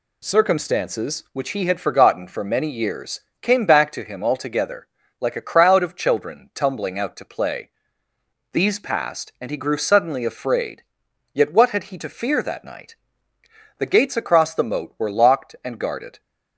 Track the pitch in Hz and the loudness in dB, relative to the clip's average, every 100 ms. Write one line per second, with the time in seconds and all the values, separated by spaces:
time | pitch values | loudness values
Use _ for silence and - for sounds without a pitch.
0 | _ _ - 208 - 160 - 120 92 - | _ _ -2 0 2 -2 0 -2 -2 -6
1 | 120 - _ 135 127 - 180 180 151 131 | -6 -8 _ -10 -6 -4 -2 -2 0 6
2 | 117 92 90 - 101 120 151 120 107 73 | 4 4 -8 -8 -4 -2 -4 -4 -4 -4
3 | 69 - _ _ - 254 208 151 151 - | -10 -14 _ _ 0 0 6 6 4 -4
4 | 104 95 107 127 127 110 90 - _ _ | -10 -4 -2 -2 -2 -2 -4 -6 _ _
5 | _ _ 120 120 - 165 180 190 175 - | _ _ -6 -6 0 4 6 4 2 -2
6 | 151 110 90 73 - - 139 127 98 92 | 0 0 -2 -14 -18 -2 -2 -2 -6 -4
7 | 101 - - - 98 69 52 _ _ _ | -6 -8 -16 -4 -4 -4 -10 _ _ _
8 | _ _ _ _ _ 165 202 202 - 95 | _ _ _ _ _ -2 -2 -2 -6 -6
9 | 62 - - _ 131 147 139 147 - 202 | -6 -12 -16 _ -10 -6 -4 -4 2 2
10 | 170 135 117 - 135 117 67 57 _ _ | 2 -4 -4 -4 0 0 0 -10 _ _
11 | _ _ _ 139 143 175 240 208 - 180 | _ _ _ 0 2 4 4 2 -8 -12
12 | - - 247 285 - 65 67 52 - - | -12 -6 -4 -2 -4 -8 -12 -18 -20 -20
13 | _ _ _ _ _ _ _ _ 131 202 | _ _ _ _ _ _ _ _ 2 2
14 | 269 233 - 165 156 - 123 95 82 _ | 2 -4 2 4 4 -2 -2 -4 -6 _
15 | 107 104 120 135 - - 127 110 98 71 | -4 4 4 4 -2 -14 -12 -6 -6 -6
16 | - - _ _ _ | -12 -20 _ _ _